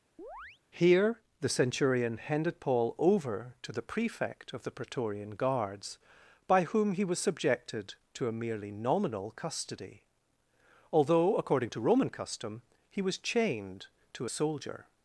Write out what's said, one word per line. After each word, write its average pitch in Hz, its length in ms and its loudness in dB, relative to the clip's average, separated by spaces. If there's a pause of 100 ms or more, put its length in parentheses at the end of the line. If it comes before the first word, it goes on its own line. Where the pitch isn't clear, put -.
(760)
Here 180 440 4 (200)
the 131 100 -2
centurion 127 680 2
handed 156 420 -2
Paul 120 380 0
over 131 640 2
to - 100 -12
the - 120 -4
prefect - 720 -4
of 123 80 -12
the 120 80 -6
praetorian 107 640 -6
guards, 107 640 -2 (480)
by 185 160 6
whom 208 300 2
he 190 120 0
was 175 140 -2
subjected 127 720 0 (220)
to 131 120 -2
a 113 40 -2
merely 113 400 -6
nominal 110 600 0
custody, 107 680 -10 (920)
although, 165 460 6
according 131 340 2
to - 80 -6
Roman 165 300 4
custom, - 540 -8 (260)
he 196 140 -4
was 185 160 -2
chained 107 680 -2 (280)
to - 120 -8
a 113 60 -4
soldier. - 560 -4 (200)